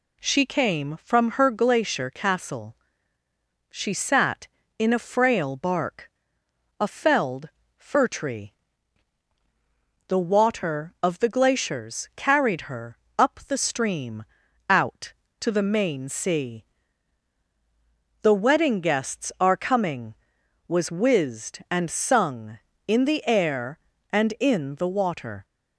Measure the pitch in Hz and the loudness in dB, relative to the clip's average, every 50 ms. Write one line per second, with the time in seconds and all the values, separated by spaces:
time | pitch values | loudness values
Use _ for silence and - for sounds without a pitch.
0 | _ _ _ _ - - - 277 277 - - 302 262 220 175 151 139 143 151 - | _ _ _ _ -4 -2 0 0 0 0 0 0 2 2 0 -2 -4 -6 -8 -10
1 | _ - - 240 233 226 - - 269 269 226 202 233 254 247 233 208 - - - | _ 2 2 4 4 2 2 2 2 2 4 2 2 4 4 2 0 -2 -4 -6
2 | 127 127 _ - - 196 185 170 - - 151 120 107 107 - _ _ _ _ _ | -6 -8 _ -4 -2 -2 -2 -2 -4 -8 -10 -10 -10 -14 -18 _ _ _ _ _
3 | _ _ _ _ _ _ _ _ _ _ _ _ _ _ - - - 220 185 - | _ _ _ _ _ _ _ _ _ _ _ _ _ _ -12 -6 -4 -4 -4 -4
4 | - - 285 254 190 135 110 _ - _ _ _ _ _ _ - 220 226 233 226 | -2 2 2 2 2 2 -2 _ -12 _ _ _ _ _ _ -2 0 0 0 0
5 | - - - 247 247 262 247 196 147 135 135 131 - 180 180 170 135 - _ - | -2 -4 0 2 2 2 2 2 0 -4 -6 -4 -4 -2 -2 -2 -2 -4 _ -12
6 | - _ _ _ _ _ _ _ _ _ _ _ _ _ _ _ 208 202 - - | -20 _ _ _ _ _ _ _ _ _ _ _ _ _ _ _ -4 -4 -4 0
7 | - 311 294 220 160 131 127 135 151 - _ _ _ _ _ _ _ - - 285 | 2 4 4 4 2 -2 -4 -8 -12 -16 _ _ _ _ _ _ _ 0 2 2
8 | 262 - - - - 139 117 107 101 107 _ _ _ _ _ _ _ _ _ _ | 2 2 0 -6 -6 -6 -6 -8 -10 -14 _ _ _ _ _ _ _ _ _ _
9 | _ _ _ _ _ _ _ _ _ _ _ _ _ _ _ _ _ _ _ _ | _ _ _ _ _ _ _ _ _ _ _ _ _ _ _ _ _ _ _ _
10 | _ - 185 185 180 165 196 208 220 233 226 - - 170 151 151 151 170 _ _ | _ -2 -2 -2 0 2 4 4 4 2 0 -2 -4 -4 -4 -4 -6 -10 _ _
11 | - 180 175 - - 233 - 254 254 262 269 247 - - 151 123 110 113 - - | -2 -2 0 0 -2 0 2 4 4 4 4 2 -2 -4 -6 -6 -8 -10 -10 -12
12 | - - _ - - 277 277 294 277 233 180 147 - - 135 117 117 117 - _ | -12 -12 _ -4 2 2 2 4 4 0 0 -2 -6 -10 -10 -10 -10 -12 -16 _
13 | _ _ _ - 247 277 _ - - _ 277 247 - - - - 233 214 185 151 | _ _ _ 2 2 2 _ -12 -6 _ -4 -2 -2 -4 -2 -2 -2 -2 -2 -4
14 | 131 117 110 107 107 _ _ _ _ _ _ _ _ - 190 175 143 117 _ _ | -6 -8 -10 -10 -12 _ _ _ _ _ _ _ _ 2 2 2 2 0 _ _
15 | - - _ _ _ _ _ _ - 247 202 208 202 196 214 214 202 175 143 135 | -18 -18 _ _ _ _ _ _ -6 -2 -2 0 0 0 0 0 0 -2 -4 -6
16 | 131 135 - - - 196 170 151 135 120 117 110 _ _ _ _ _ _ _ _ | -8 -8 -8 -6 -2 -2 -2 -2 -2 -6 -10 -14 _ _ _ _ _ _ _ _
17 | _ _ _ _ _ _ _ _ _ _ _ _ _ _ _ _ _ _ _ _ | _ _ _ _ _ _ _ _ _ _ _ _ _ _ _ _ _ _ _ _
18 | _ _ _ _ - 220 208 196 196 254 294 311 330 294 226 190 160 170 147 135 | _ _ _ _ 4 4 4 4 4 2 4 4 2 2 0 0 0 0 0 0
19 | 131 - - _ - - - _ 185 185 185 - - - 262 240 214 170 139 123 | -2 -6 -12 _ -12 -14 -4 _ 2 2 2 2 0 0 0 0 0 -2 -4 -6
20 | 117 110 113 _ _ _ _ _ _ _ _ _ _ - 165 175 165 - 170 170 | -10 -12 -14 _ _ _ _ _ _ _ _ _ _ -2 0 0 0 -2 -2 0
21 | 220 269 262 196 156 131 113 110 - - - - - _ 175 180 175 156 - - | 2 4 4 4 2 0 -6 -10 -14 -16 -16 -18 -8 _ -2 -2 -2 -2 -4 -6
22 | - - 269 233 190 151 131 117 110 107 113 - _ _ _ _ _ - 214 240 | 0 2 4 4 4 0 -4 -8 -12 -14 -16 -16 _ _ _ _ _ 0 2 2
23 | 262 277 311 294 - - 233 202 175 156 139 127 120 127 151 _ _ _ _ _ | 4 2 0 0 0 2 2 2 2 0 -2 -4 -6 -6 -10 _ _ _ _ _
24 | _ _ - 208 220 220 208 _ - 285 247 175 139 135 143 - 180 180 185 202 | _ _ 0 0 2 0 0 _ 2 2 2 2 -2 -4 -4 -4 -4 -2 0 -2
25 | 196 180 160 - - 117 104 98 - _ _ _ _ _ _ | -2 -2 -4 -6 -10 -10 -12 -12 -14 _ _ _ _ _ _